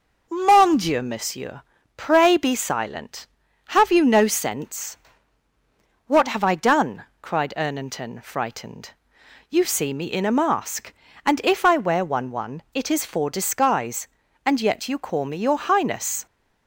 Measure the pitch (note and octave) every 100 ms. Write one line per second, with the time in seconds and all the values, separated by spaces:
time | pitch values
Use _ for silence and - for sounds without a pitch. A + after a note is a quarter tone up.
0 | _ _ _ E4+ F#4 G4+ F#4+ D4 E3 C3
1 | B2 A2+ - B2 C3 - _ _ _ -
2 | - D#4+ E4+ F4 C4 B3 - B2 A2 E2
3 | D2 - - _ _ _ - F#4 G#4+ F4
4 | C#4+ A3 G#3+ - C3 A2+ - - - -
5 | _ _ _ _ _ _ _ _ _ _
6 | _ D4+ B3+ A3+ F#3+ F3+ A#3 D4+ D#3+ F#2+
7 | - _ - E3 C#3+ - D3+ C#3+ C3+ -
8 | A#2 A#2+ - C#3 A#2 - A2+ A2 A2+ _
9 | _ _ _ - _ D#4+ F4+ - C#3 C#3
10 | F3 F#3 G#3 B3 D#4+ C#3 - - - _
11 | _ - - C#4+ D#4+ F#4+ F#4 E4 F3+ E3+
12 | F3 C3 B2+ A#2+ A2 D3 _ C#4 - D#4
13 | - F3 D3 F#3+ - - C4+ F3+ A#2 -
14 | - _ _ _ C4 C4+ A3 - - C#4
15 | - D#3 C#3 D#3+ A#3 C#4+ - G4 C4 -
16 | - - - _ _ _